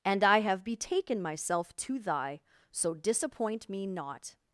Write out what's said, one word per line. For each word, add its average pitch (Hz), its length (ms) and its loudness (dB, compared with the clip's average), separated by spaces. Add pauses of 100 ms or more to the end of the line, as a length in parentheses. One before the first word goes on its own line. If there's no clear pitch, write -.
And 196 200 2
I 208 180 8
have 190 220 0
betaken 233 580 -2
myself 170 560 -2
to 262 220 -6
thy; 147 420 -2 (300)
so 165 220 0
disappoint 220 760 -2
me 196 180 -4
not." 143 500 -6 (180)